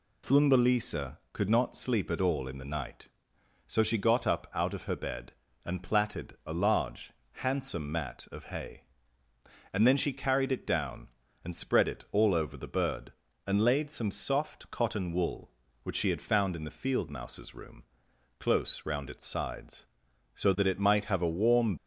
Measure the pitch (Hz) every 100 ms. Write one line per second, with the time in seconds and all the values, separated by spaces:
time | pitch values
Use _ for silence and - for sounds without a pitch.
0 | _ _ - 143 147 131 123 123 - 78
1 | 67 67 _ - 98 113 - - - 113
2 | 90 82 92 76 65 65 65 76 60 -
3 | - _ _ _ _ _ _ - 110 110
4 | 117 120 107 85 - 90 90 95 - 87
5 | 71 62 60 _ _ _ - 90 - 107
6 | 104 87 65 - - 82 101 101 62 60
7 | - _ _ - 131 139 - 85 73 80
8 | 67 - - 76 - 87 64 55 _ _
9 | _ _ _ _ - - - 101 117 135
10 | 147 131 139 135 135 131 - 85 69 57
11 | 57 _ _ _ 90 85 - 117 92 64
12 | - 101 110 87 76 71 69 90 85 62
13 | 60 _ _ _ - 101 113 139 147 -
14 | 110 - - 139 156 - - - 117 107
15 | 90 85 82 58 - _ _ _ - -
16 | 98 82 - 107 98 82 76 - 131 123
17 | 80 69 60 - 58 57 53 57 - _
18 | _ _ _ _ 123 101 65 - 80 73
19 | 71 69 - 85 69 57 57 - - _
20 | _ _ _ - 98 95 95 87 101 104
21 | - 92 85 82 113 120 117 90